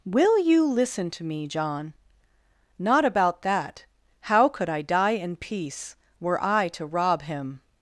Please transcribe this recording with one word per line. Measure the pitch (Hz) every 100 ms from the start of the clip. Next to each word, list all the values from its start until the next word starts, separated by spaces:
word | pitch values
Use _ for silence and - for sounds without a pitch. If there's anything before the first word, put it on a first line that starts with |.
"Will | 185 214 381 440
you | 339 330
listen | 311 240 247 - 175
to | -
me, | 160 156 151
John?" | 160 156 147 156 - _ _ _ _ _ _ _ -
"Not | 190 277
about | 294 202 180 -
that. | 196 196 151 - - _ _ _
How | - 214 269
could | - 170
I | 151
die | 147 175 202
in | 226 175 175
peace | - 208 151 - - - _ _
were | 170 175
I | 190 214 180
to | -
rob | 151 170 180 165
him?" | 147 147 135 135 _ _